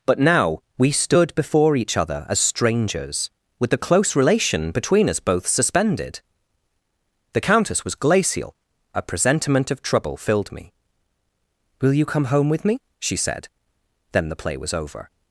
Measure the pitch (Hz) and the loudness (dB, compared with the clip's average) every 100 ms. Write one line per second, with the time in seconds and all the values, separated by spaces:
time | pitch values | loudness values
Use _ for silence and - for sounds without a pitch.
0 | - 127 143 170 90 80 _ - 135 143 | 0 2 4 4 2 -2 _ 0 0 2
1 | - 175 170 - - 156 156 143 107 101 | 2 4 4 0 0 2 4 2 0 -2
2 | 80 73 - 101 - - 117 117 107 71 | -2 -4 -4 0 0 0 0 2 -2 -4
3 | 69 - - _ _ _ 123 131 - 180 | -6 -6 -8 _ _ _ -2 -2 2 2
4 | 208 147 135 226 - 85 80 - - 202 | 2 2 2 2 0 -2 -2 -4 2 2
5 | 170 - - 90 - - 123 170 220 120 | 2 0 0 0 0 0 0 0 0 -2
6 | 64 - _ _ _ _ _ _ _ _ | -6 -12 _ _ _ _ _ _ _ _
7 | _ _ _ 117 - 226 208 - 95 - | _ _ _ -4 2 0 0 -4 -6 -2
8 | 143 190 180 - 53 _ _ _ _ 98 | 2 2 0 -4 -8 _ _ _ _ -8
9 | - 90 123 156 - 135 131 135 - 117 | -6 -2 0 0 2 0 0 -6 -2 -2
10 | 76 69 - 107 95 - - _ _ _ | -2 -6 0 0 -2 -10 -16 _ _ _
11 | _ _ _ _ _ _ _ _ 131 143 | _ _ _ _ _ _ _ _ 0 2
12 | 151 151 131 143 147 160 208 240 _ _ | 0 -2 0 2 2 0 0 -2 _ _
13 | - 85 - - - _ _ _ _ _ | -6 -4 -4 -6 -12 _ _ _ _ _
14 | _ 95 80 80 85 67 - 85 76 53 | _ -2 -2 -6 -6 -6 -6 -6 -6 -12
15 | - _ _ | -18 _ _